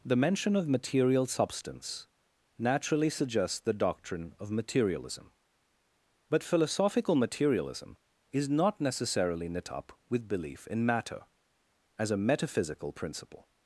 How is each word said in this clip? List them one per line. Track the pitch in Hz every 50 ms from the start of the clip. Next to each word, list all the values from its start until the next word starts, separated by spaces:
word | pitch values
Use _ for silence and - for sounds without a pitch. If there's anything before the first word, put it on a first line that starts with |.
| _
The | 131 127
mention | 123 135 165 196 - - 208 202
of | 202 175
material | 151 131 123 - - - 131 127 127 131 131 131
substance | 127 - - 107 - - - - - 67 62 - - - - - _ _ _ _ _ _ _ _ _ _
naturally | - 113 123 135 143 - - 160 151 156 156
suggests | - - 147 127 113 110 92 87 - -
the | _ 113 107
doctrine | 101 104 92 82 - - - 95 85 82 80 - _
of | 101 104
'materialism,' | 104 113 113 - - 135 113 98 85 69 64 64 - - - - _ _ _ _ _ _ _ _ _ _ _ _ _ _ _ _ _ _ _ _
but | 151 160 -
philosophical | - 175 165 156 147 - - 196 202 - 240 233 - 175
materialism | 139 120 110 - - 143 147 123 92 71 67 62 - - - - _ _ _ _ _ _ _
is | - 139 143 139
not | 143 151 175 208 208 _
necessarily | 147 131 - - 123 - - 107 92 87 85 85 85
knit | 85 87 87 - -
up | 65 69 - - - _ _ _
with | 120 120 113
belief | 101 104 92 80 71 67 - -
in | - 107 113 117
'matter,' | 120 117 117 - - - - - _ _ _ _ _ _ _ _ _ _ _ _ _ _ -
as | 110 104
a | 107
metaphysical | 98 101 117 143 147 - 147 - 117 90 76 76 _ 76 73
principle. | 71 - - 80 - - - _ 78 78 - _ _ _ _